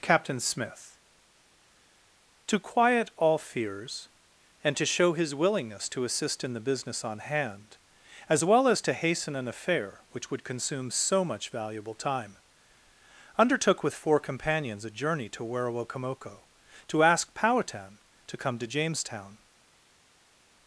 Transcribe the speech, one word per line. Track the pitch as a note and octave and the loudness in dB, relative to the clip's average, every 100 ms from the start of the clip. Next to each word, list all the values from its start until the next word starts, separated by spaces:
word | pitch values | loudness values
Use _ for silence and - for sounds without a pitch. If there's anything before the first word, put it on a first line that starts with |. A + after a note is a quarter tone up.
Captain | - E3 - C3 | 4 4 4 -4
Smith, | - - A2 - - - _ _ _ _ _ _ _ _ _ _ _ _ _ _ - | -4 -4 -8 -10 -20 -20 _ _ _ _ _ _ _ _ _ _ _ _ _ _ -2
to | G#3 | -2
quiet | - - A#3 A#3+ G#3+ - | 0 4 4 4 0 2
all | D#3+ D#3+ | 4 4
fears, | - B2+ G#2+ G2 A#2+ - - _ _ _ _ _ | -2 -4 -4 -6 -10 -12 -14 _ _ _ _ _
and | D3+ | -2
to | C3+ | 0
show | D3+ - F3 | -2 4 2
his | D#3+ D#3+ | 2 -4
willingness | C#3+ F3+ G#3 A#2 G2+ - | 0 2 2 -4 -10 -8
to | - | -4
assist | B2 - D3 - | -2 -2 -4 -4
in | C3+ | -6
the | A#2+ | -4
business | A#2 C3 - A2+ | -2 -4 -4 -8
on | A#2+ G#2+ | -8 -8
hand, | A#2+ D3+ B2+ G2+ G#2 - _ _ - - - | -4 -2 -2 -8 -20 -20 _ _ -20 -20 2
as | D#3 | 2
well | E3 A#3 C4 | 6 6 6
as | E3 | 4
to | - | 0
hasten | C3+ E3 E3+ - | 0 0 0 -4
an | C#3 B2 | -6 -6
affair | - - E3 G2+ - - | -6 -2 0 -2 -12 -14
which | B2 - | -12 -8
would | C3 | -8
consume | - B2+ - C#3 B2+ | -6 -6 -4 -4 -4
so | - - F#3+ | -2 2 2
much | F3+ G#2 - | 0 -4 -6
valuable | A#2+ A2 A2 G#2 | -8 -6 -8 -10
time, | A2 D3 C3 G#2 G2 _ _ _ _ _ _ - - - - | -6 -4 -4 -6 -18 _ _ _ _ _ _ -20 -20 -6 2
undertook | A#3+ C4+ - F3+ | 4 6 4 4
with | D3 | 0
four | - D#3+ D3+ | -2 2 2
companions | - C3 D#3 D#3 C3+ G#2 | 2 -4 0 0 -2 -8
a | A2 | -10
journey | G#2+ D3 E3 G#2 | -4 -2 -2 -6
to | - | -8
Werowocomoco, | A2+ B2 B2 A#2+ A2+ C3+ B2+ C3+ - G#2 _ _ _ - - | -6 -2 -2 -2 -6 -6 -6 -8 -12 -18 _ _ _ -20 -2
to | D#3+ | 6
ask | D#3+ E3+ - | 6 6 0
Powhatan | - A3 B3 - G#2 G2 G#2 _ _ - | 0 2 2 0 -8 -14 -20 _ _ -14
to | - | -6
come | C#3 A#2+ | -4 -4
to | A#2 | -4
Jamestown. | C#3 D#3+ D#3 - A2 G2 G#2 _ _ _ _ _ _ _ _ _ _ _ _ | -2 -2 -2 -6 -10 -14 -20 _ _ _ _ _ _ _ _ _ _ _ _